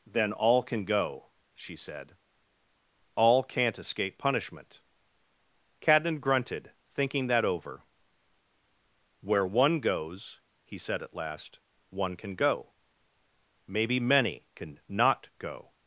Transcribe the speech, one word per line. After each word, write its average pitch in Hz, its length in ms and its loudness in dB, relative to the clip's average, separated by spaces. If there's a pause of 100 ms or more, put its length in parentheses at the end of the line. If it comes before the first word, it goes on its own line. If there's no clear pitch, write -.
"Then 104 280 0
all 120 300 4
can 110 220 -4
go," 87 460 -2 (220)
she - 220 -14
said. 76 400 -12 (1000)
"All 117 280 6
can't 117 360 -2
escape - 380 -6
punishment." - 640 -4 (1000)
Cadnan 156 380 2
grunted, 127 520 -2 (180)
thinking 139 380 -2
that 117 180 2
over. 76 380 -2 (1400)
"Where 98 240 2
one 135 340 2
goes," 92 640 -4 (220)
he 98 140 -14
said 98 240 -4
at - 120 -14
last, 78 460 -8 (300)
"one 92 260 -2
can 95 200 -10
go. 139 380 -2 (920)
Maybe 110 340 -2
many 120 560 0
can 76 320 -12
not 120 500 0
go." 73 340 -10 (140)